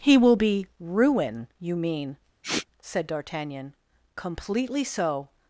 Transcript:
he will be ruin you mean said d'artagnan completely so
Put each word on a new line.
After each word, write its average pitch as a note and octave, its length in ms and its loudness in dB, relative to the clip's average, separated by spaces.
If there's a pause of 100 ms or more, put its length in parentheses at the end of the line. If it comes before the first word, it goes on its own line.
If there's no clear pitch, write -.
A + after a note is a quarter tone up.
he C#4 140 8
will A#3+ 180 8
be G3+ 320 2 (140)
ruin E3+ 680 0 (100)
you F3 160 -6
mean D#3 440 -4 (640)
said E3 240 -6
d'artagnan D3 680 -8 (440)
completely A#3+ 680 -4
so D3 460 -4 (200)